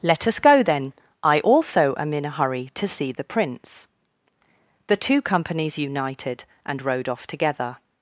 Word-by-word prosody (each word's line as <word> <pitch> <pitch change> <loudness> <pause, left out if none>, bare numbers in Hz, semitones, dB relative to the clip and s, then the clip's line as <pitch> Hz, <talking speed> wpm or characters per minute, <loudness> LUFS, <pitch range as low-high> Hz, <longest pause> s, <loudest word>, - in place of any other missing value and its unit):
"Let 165 -2 +3
us 230 -1 +1
go, 290 -3 +8
then, 140 - -1 0.3
I 150 -1 +4
also 190 - +4
am 150 0 -4
in 145 -1 -3
a 145 - -5
hurry 130 -3 -2
to 200 - -1
see 145 -8 -2
the - - -9
prince." 205 - -4 1.0
The 205 - +4
two 270 +8 +2
companies 165 - -2
united 135 -3 -5 0.2
and 140 -2 -6
rode 130 -1 -3
off 125 -1 -6
together. 145 -6 -3
150 Hz, 165 wpm, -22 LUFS, 135-180 Hz, 1.0 s, go